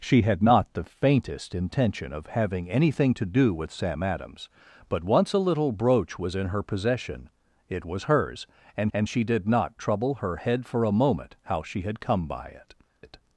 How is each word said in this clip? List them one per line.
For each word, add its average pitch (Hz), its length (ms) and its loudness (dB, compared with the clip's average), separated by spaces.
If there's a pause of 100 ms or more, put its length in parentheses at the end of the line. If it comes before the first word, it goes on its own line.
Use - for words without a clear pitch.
She 123 220 6
had 98 180 2
not 110 320 4
the 85 100 -6
faintest - 720 0
intention 92 560 -2
of 76 140 -8
having 92 440 -2
anything 135 440 2
to 113 120 -2
do 110 280 2
with 80 180 -4
Sam 82 320 -4
Adams, 73 460 -6 (400)
but 87 160 -2
once 139 260 4
a 202 60 0
little 156 340 0
brooch 113 480 0
was 95 160 -4
in 95 140 -2
her 98 160 -4
possession, 95 680 -4 (380)
it 90 160 -6
was 85 200 -6
hers, 104 440 0 (280)
and 107 160 0
and 104 160 0
she 117 160 0
did 107 240 0
not 110 300 2
trouble 117 380 -2
her 90 220 -4
head 120 280 -2
for 117 180 -2
a 107 80 2
moment 104 520 2
how 82 180 -2
she - 200 -6
had 107 180 -6
come 92 260 0
by 64 220 -8
it. - 260 -20 (260)
It. - 180 -20 (180)